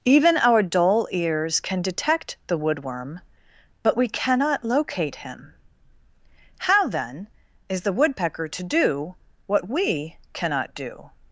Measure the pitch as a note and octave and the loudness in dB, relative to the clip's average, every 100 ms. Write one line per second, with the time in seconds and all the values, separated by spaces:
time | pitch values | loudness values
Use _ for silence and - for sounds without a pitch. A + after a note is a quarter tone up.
0 | B3 C#4+ D#4+ E4 B3 A3+ F#3 F3+ F3+ A3 | 6 6 6 4 4 4 4 2 4 4
1 | G#3+ F#3 E3+ D#3 D#3+ - - F#3 F3+ - | 0 -2 0 0 -2 -4 -4 -4 -2 -2
2 | - D#4+ - - - E3 D#3 D3 C#3 B2 | 0 0 -2 -16 -4 -2 0 -2 -4 -8
3 | B2+ F3 - _ _ _ _ _ A#3 - | -10 -14 -18 _ _ _ _ _ 0 2
4 | B3 - - B3+ D4 D4 A3+ B3+ D4+ - | -2 -2 0 2 2 -2 0 0 0 -4
5 | D3+ - C3 - C3+ - _ _ _ _ | -4 -6 -14 -14 -18 -20 _ _ _ _
6 | _ _ _ - - _ - G#4 E4 D#3 | _ _ _ -20 -20 _ 2 2 2 -2
7 | A#2+ C#3 G#3 _ _ _ _ F#3 G3+ F#3 | -4 -8 -12 _ _ _ _ -4 -2 2
8 | D4+ B3+ E3+ - D#3 - F#3 D#4+ B3+ C#3+ | 0 2 -4 -2 -8 -6 -2 2 2 0
9 | D#3+ - _ _ - G3+ F#3+ C#4+ F#4 D#3 | -6 -12 _ _ -2 -2 0 -2 0 -2
10 | D#3+ - - - E3+ C#3+ B2+ - C3 - | -6 -14 -18 -6 -2 -2 -4 -8 -10 -10
11 | - _ - | -20 _ -20